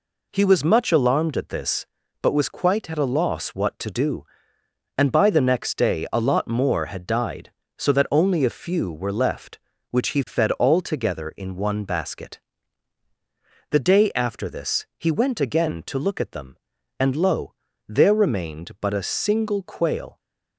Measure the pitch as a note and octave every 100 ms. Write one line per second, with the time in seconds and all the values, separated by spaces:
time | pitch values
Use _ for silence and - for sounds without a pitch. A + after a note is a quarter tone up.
0 | _ _ _ - G3+ F#3 D3 A3+ - D#3
1 | A#2+ C#3 E3 A#2 - D#2+ C2 - - _
2 | _ _ C3 D3 C#3 - F3+ G#3+ - D#3
3 | C3+ C3+ E3+ D#2+ - F#2 G2+ _ G#2+ G#2+
4 | D3+ F2+ - _ _ _ _ _ _ -
5 | C#3+ D#3 G#3 E3 B2+ B2+ - - A#2+ E2+
6 | D#2 A#2 A#2 E3 - A#2 C#3 F#2+ D2+ F#2
7 | F2+ A2+ A2 C#2+ - _ _ _ - C3
8 | C#3+ D3 F#3+ F3 B2+ - - F3 F#2+ D#2
9 | G2 G2+ B2 - - - _ _ _ B2
10 | - C#3+ B2+ - A2 - B2 F3 F3 C#3
11 | G#2+ E2 D#2 - F#2+ F#2 G#2 G#2 F#2 F2
12 | D#2 - - - _ _ _ _ _ _
13 | _ _ _ _ _ _ _ D3 C3 G3
14 | A3 - A#2+ - F#2 D2 C2+ - - _
15 | E3 D#3+ C4+ A#3+ C3 D#3+ D#3+ E3 - C3+
16 | E3+ - A2+ D#2 C2 - _ _ _ _
17 | C3+ C3+ F#3+ A#2 C#2+ _ _ _ - G#2+
18 | F3+ G#3+ F#3+ G#2 E2 D#2 F2 - G2+ G2+
19 | - - - A3 G#3+ G3+ - - E3 G2
20 | C2 _ _ _ _